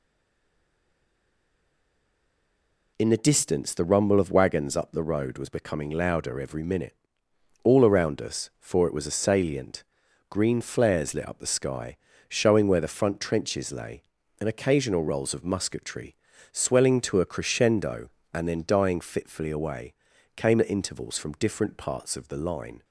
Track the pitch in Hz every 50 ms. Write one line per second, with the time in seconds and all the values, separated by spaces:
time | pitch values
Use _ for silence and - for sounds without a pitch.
0 | _ _ _ _ _ _ _ _ _ _ _ _ _ _ _ _ _ _ _ _
1 | _ _ _ _ _ _ _ _ _ _ _ _ _ _ _ _ _ _ _ _
2 | _ _ _ _ _ _ _ _ _ _ _ _ _ _ _ _ _ _ _ -
3 | 110 113 113 110 - 147 143 - - - 82 69 60 - - - 87 85 98 101
4 | 107 101 101 101 92 - - 95 95 90 85 80 73 69 64 85 - _ - 87
5 | 80 78 80 73 67 65 64 69 69 - - 76 _ - - 76 73 73 76 80
6 | 87 90 85 80 73 64 62 67 67 67 76 78 78 87 95 90 67 - _ _
7 | _ _ _ _ _ _ _ _ _ _ _ _ _ 113 127 135 123 107 101 92
8 | 85 78 71 - - - - - - - _ _ _ - - 90 87 82 - 76
9 | 71 73 - - - 104 98 98 90 80 69 65 64 - - - _ _ _ _
10 | _ _ _ _ _ _ - 98 107 113 120 117 113 - - 123 123 107 92 82
11 | 73 - 73 73 - - - _ - - - - - 71 65 62 58 60 - _
12 | _ _ _ _ _ _ - - - 110 107 107 104 98 95 85 78 80 - -
13 | 110 101 98 - - - 117 110 - - - - 65 - 69 62 57 55 58 -
14 | _ _ _ _ _ _ _ _ 104 110 107 - - 131 143 147 127 120 95 85
15 | 78 76 71 71 67 - - 67 71 87 95 90 - - - - _ - - 58
16 | - - _ _ _ _ _ - - _ _ - - - 127 127 131 131 131 123
17 | - - - 92 87 - - - 82 - - - 123 113 113 104 78 69 60 57
18 | 60 60 _ _ _ _ - 82 82 85 82 82 78 - 104 98 98 95 90 82
19 | - - - - - - - - 80 78 78 76 78 78 71 60 60 - _ _
20 | _ _ _ _ _ _ _ - - 113 113 113 110 - 101 101 90 - 76 -
21 | - 55 - - - 78 73 _ 113 104 - - 107 - - - - - 69 62
22 | - - - 67 - _ 71 71 80 87 85 69 57 58 57 55 _ _